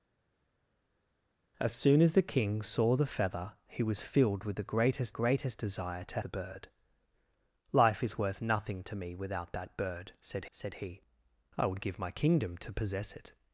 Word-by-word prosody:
As - - +1
soon 140 +3 +6
as 165 -1 +7
the 190 - +8
King 110 - 0
saw 115 +3 +3
the 150 - +3
feather 95 -5 -3
he - - -5
was 110 -3 0
filled 105 -8 +2
with 105 -2 -5
the 105 - -4
greatest 115 +2 +1
greatest 120 +1 0
desire 90 -4 -3
to - - -3
the - - -9
bird. - - -8 1.0
"Life 115 -2 +6
is 115 -4 -1
worth 100 -1 -2
nothing 105 -4 -1
to 105 - -7
me 90 -3 -7
without 95 -2 -6
that 90 0 -8
bird," 90 0 -5
said - - -5
said - - -8
he. 95 -1 -10 0.6
"I - - +3
would 95 +1 -3
give 95 -3 -5
my 90 -1 -5
kingdom 150 - +2
to 115 - -8
possess 100 -1 -2
it." - - -16
105 Hz, 175 wpm, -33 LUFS, 95-120 Hz, 1.0 s, the